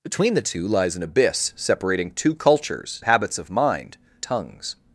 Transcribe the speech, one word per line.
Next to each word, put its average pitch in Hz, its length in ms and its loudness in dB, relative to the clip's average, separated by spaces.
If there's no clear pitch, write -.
Between 226 300 0
the 156 80 2
two 87 260 -4
lies 92 280 2
an 90 80 -6
abyss 87 520 0
separating 92 560 0
two - 220 0
cultures, - 680 0
habits 113 360 2
of 82 100 -12
mind, 92 480 -2
tongues. 69 560 -8